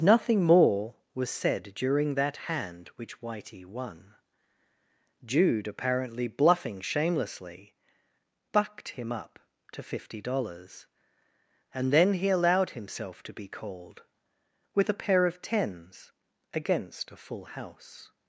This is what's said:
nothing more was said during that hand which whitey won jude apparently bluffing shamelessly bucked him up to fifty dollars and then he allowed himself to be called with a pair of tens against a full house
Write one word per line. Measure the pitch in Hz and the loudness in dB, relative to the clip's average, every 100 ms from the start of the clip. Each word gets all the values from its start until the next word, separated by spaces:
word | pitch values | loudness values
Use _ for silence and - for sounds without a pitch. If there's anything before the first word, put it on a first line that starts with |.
nothing | 160 226 - 214 | 8 6 6 2
more | 170 185 139 101 110 - _ | 8 8 8 4 -4 -12 _
was | 127 127 | -6 -6
said | - 165 107 98 | -2 -2 -2 -6
during | 98 131 143 151 | -4 0 2 0
that | 135 143 - - | 0 -2 -4 -6
hand | 156 95 87 85 - | -6 -6 -10 -16 -14
which | 117 - | -14 -10
whitey | 117 110 - 95 90 | -10 -10 -10 -16 -12
won | 110 123 82 98 107 _ _ _ _ _ _ _ _ _ _ 113 | -8 -8 -10 -20 _ _ _ _ _ _ _ _ _ _ _ -2
jude | 131 180 113 104 | 2 4 2 -4
apparently | - 131 127 127 117 123 | -6 -2 -2 -4 -4 -6
bluffing | - 151 175 123 98 | 4 4 4 0 -8
shamelessly | - 147 165 165 107 - 90 85 104 _ _ _ _ _ _ _ _ | -4 -2 0 0 -2 -8 -14 -14 -20 _ _ _ _ _ _ _ _
bucked | 208 208 - - | 0 0 -10 -12
him | - 117 | -8 -6
up | 117 82 - _ _ _ | -6 -8 -20 _ _ _
to | - | -14
fifty | - 123 - 110 | -8 -8 -8 -10
dollars | 123 135 107 87 92 - - _ _ _ _ _ _ _ _ | -4 -2 -4 -8 -14 -20 -20 _ _ _ _ _ _ _ _
and | 131 131 | -2 4
then | 147 190 | 6 6
he | 185 196 | 2 0
allowed | 185 170 185 185 | 2 4 4 0
himself | 123 101 - 101 - | -4 -10 -8 -8 -10
to | - | -14
be | 104 98 | -12 -12
called | - 110 92 90 92 _ _ _ _ _ _ _ | -8 -10 -10 -14 -18 _ _ _ _ _ _ _
with | - 190 | 0 0
a | 202 | -2
pair | - 185 180 | 2 4 4
of | - | 0
tens | - 220 131 87 85 - - _ _ _ _ | -2 0 0 -4 -14 -20 -20 _ _ _ _
against | 160 151 160 92 - - | -6 0 0 -2 -12 -14
a | 101 | -14
full | - 107 | -10 -10
house | 92 - 98 - - - - _ | -10 -10 -12 -14 -20 -20 -20 _